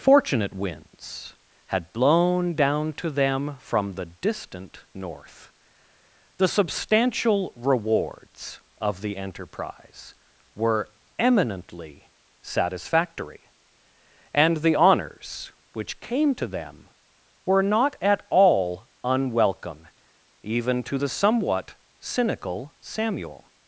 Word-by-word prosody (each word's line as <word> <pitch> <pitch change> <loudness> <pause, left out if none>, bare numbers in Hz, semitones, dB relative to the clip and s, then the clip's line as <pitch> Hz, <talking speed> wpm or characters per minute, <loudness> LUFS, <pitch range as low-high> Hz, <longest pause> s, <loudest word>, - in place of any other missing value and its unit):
Fortunate 145 - +5
winds 90 -5 -9 0.3
had 95 -1 -4
blown 175 +7 +3
down 150 +1 +2
to 165 +2 -4
them 140 0 0
from 105 -5 -2
the 95 -2 -7
distant 95 - -6
north; 85 -7 -12 0.9
the 185 0 +4
substantial 215 +2 +2
rewards 120 -3 -2 0.2
of 105 -3 -2
the 105 -1 -4
enterprise 95 -2 -11 0.4
were 110 0 0 0.3
eminently 95 - 0 0.3
satisfactory, 160 - -2 0.9
and 160 +2 +4
the 160 -1 +5
honors 185 +5 +2 0.2
which - - -7
came 280 +4 +1
to - - -4
them - - -10 0.6
were 195 +1 +4
not 220 +8 +2
at 200 0 +3
all 95 - +4 0.2
unwelcome 115 - 0 0.5
even 120 +3 -1
to 135 - -4
the 140 +1 -1
somewhat 215 - +1 0.2
cynical 150 - -3
Samuel. 220 0 -5
135 Hz, 95 wpm, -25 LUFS, -, 0.9 s, Fortunate